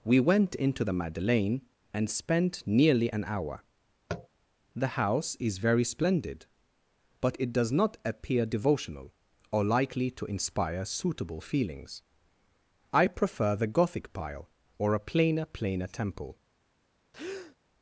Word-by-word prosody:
We 125 +4 +6
went 185 +7 +4
into 135 -3 0
the 100 -5 -1
Madeleine 100 +7 0 0.3
and 105 +1 -1
spent 170 +10 0
nearly 120 +1 +5
an 105 -3 -3
hour. 95 -10 -6 1.1
The - - -1
house - - 0
is 110 -6 -2
very 115 +4 +3
splendid; 155 +7 -1 0.7
but 125 0 0
it 130 -2 -1
does 120 -1 +1
not 215 +10 +2
appear 115 +2 -1
devotional, 110 - -1 0.4
or 105 -1 +2
likely 125 +3 +1
to 125 - -8
inspire 95 -2 -2
suitable 85 - -4
feelings. 110 - -4 0.9
I - - +7
prefer 105 -1 0
the 115 +2 0
Gothic 175 +10 0
pile, 75 -3 -9 0.3
or 105 0 +1
a 105 - +2
plainer 160 +8 +1
plainer 95 -9 -4
temple. 100 0 -7
115 Hz, 125 wpm, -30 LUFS, 100-135 Hz, 1.1 s, I